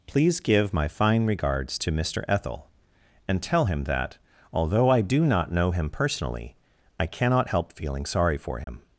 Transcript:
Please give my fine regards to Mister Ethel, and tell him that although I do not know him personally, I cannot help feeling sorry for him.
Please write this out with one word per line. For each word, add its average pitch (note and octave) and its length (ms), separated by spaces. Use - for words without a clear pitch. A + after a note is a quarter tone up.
Please E3 340
give G#2 320
my D2+ 140
fine A2 380
regards C#2 540
to - 120
Mister - 360
Ethel, D2+ 400
and F#2+ 140
tell E3+ 240
him D#2+ 200
that C2+ 340
although F#2+ 360
I B2 120
do B2+ 240
not G2+ 260
know F2 200
him E2 180
personally, A#1+ 640
I E2 60
cannot B2+ 440
help - 260
feeling C#2+ 320
sorry E2+ 320
for B1+ 220
him. B1 260